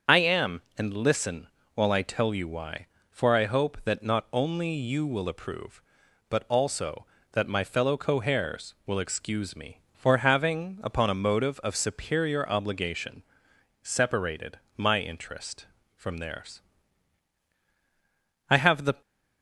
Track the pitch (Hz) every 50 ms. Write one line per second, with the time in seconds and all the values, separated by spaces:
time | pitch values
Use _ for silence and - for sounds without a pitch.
0 | _ - 147 180 170 165 180 180 143 95 87 85 _ _ _ - 107 104 98 104
1 | 113 139 151 - - 98 87 80 76 - _ _ _ _ _ - 107 104 101 98
2 | 95 - - - 113 110 104 98 90 82 82 82 80 78 76 - - _ _ _
3 | _ _ _ - - 120 117 113 107 98 120 135 147 147 - - - 110 107 -
4 | - 110 113 113 - _ - 123 135 156 170 170 170 165 160 147 127 117 131 151
5 | 151 147 123 101 92 90 - - - - 87 80 - - - - _ _ _ _
6 | _ _ _ _ _ _ 110 110 - _ 120 123 139 - - - 92 78 - -
7 | - _ _ _ _ _ - 110 104 85 101 101 95 - - 127 123 135 143 135
8 | - - 147 131 101 143 139 120 90 76 - - - - _ _ _ - 98 95
9 | 92 - - - - - 107 107 101 92 - 80 73 - - _ _ _ _ _
10 | - 131 131 123 117 135 135 135 147 165 160 160 170 185 190 196 - 110 - -
11 | 117 107 98 95 98 104 104 110 127 139 139 - - 107 - - - 107 - -
12 | - - - 160 165 156 147 147 139 - 104 104 101 104 98 95 92 87 85 -
13 | - - - 85 - _ _ _ _ _ _ _ _ _ _ _ _ - - -
14 | 123 - - 107 92 85 78 76 - 73 - - _ _ _ - 101 107 107 101
15 | 90 82 82 80 - - 73 78 - - - - - _ _ _ _ _ _ _
16 | - 95 87 82 82 80 - - - - - - _ _ _ _ _ _ _ _
17 | _ _ _ _ _ _ _ _ _ _ _ _ _ _ _ _ _ _ _ _
18 | _ _ _ _ _ _ _ _ _ _ 135 135 143 175 160 139 143 139 139 _
19 | _ _ _ _ _ _ _ _